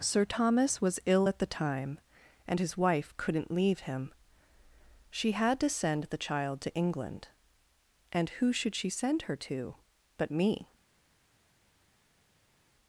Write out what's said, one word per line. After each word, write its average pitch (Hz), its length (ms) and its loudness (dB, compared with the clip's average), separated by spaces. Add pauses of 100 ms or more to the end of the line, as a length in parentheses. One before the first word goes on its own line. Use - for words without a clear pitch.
Sir 202 240 2
Thomas 240 560 2
was 185 240 2
ill 190 240 6
at 196 120 0
the 185 80 0
time, 139 520 -4 (480)
and 185 140 0
his 175 160 -4
wife 175 400 2
couldn't - 340 -2
leave 180 300 2
him. 131 320 -6 (960)
She 220 220 0
had 226 260 2
to 294 100 2
send 151 360 0
the 156 120 -6
child 139 440 -4
to - 140 -6
England, 156 520 -2 (840)
and 170 160 2
who 247 240 0
should - 240 -2
she 190 120 -4
send 294 340 -2
her 147 140 -4
to 131 380 -8 (420)
but 160 140 -2
me? 180 380 0 (2250)